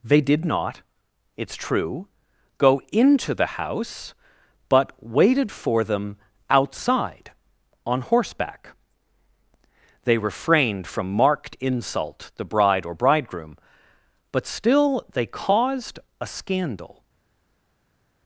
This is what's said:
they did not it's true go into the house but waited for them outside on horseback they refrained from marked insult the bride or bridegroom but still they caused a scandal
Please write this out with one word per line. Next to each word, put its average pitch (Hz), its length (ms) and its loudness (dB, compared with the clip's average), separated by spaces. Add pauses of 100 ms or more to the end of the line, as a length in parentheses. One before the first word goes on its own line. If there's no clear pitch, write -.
they 143 180 4
did 147 240 0
not 95 360 -4 (560)
it's 113 180 -8
true 107 520 -4 (500)
go 135 240 4 (100)
into 254 420 4
the 95 240 -2
house 98 560 -8 (560)
but 131 220 4 (100)
waited 202 500 2
for 113 320 0
them 101 340 -4 (320)
outside 139 840 0 (540)
on 123 160 0
horseback - 760 -2 (1300)
they 117 140 4
refrained 104 680 0
from 95 240 -4
marked 131 480 0
insult 110 760 -6
the 101 100 -8
bride 98 400 2
or 85 80 -8
bridegroom 113 640 -2 (760)
but 127 140 -2
still 277 680 0
they 120 140 -2
caused 240 760 -4 (220)
a 113 40 -6
scandal 165 800 -8 (1200)